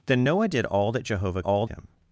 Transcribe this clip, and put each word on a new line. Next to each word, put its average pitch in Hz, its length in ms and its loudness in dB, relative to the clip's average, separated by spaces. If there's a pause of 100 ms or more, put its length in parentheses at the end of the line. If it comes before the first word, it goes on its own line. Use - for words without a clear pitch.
Then 127 200 2
Noah 185 240 2
did 139 180 0
all 101 260 2
that 117 120 -4
Jehovah 95 380 -2
all 101 260 0
him. - 220 -12 (240)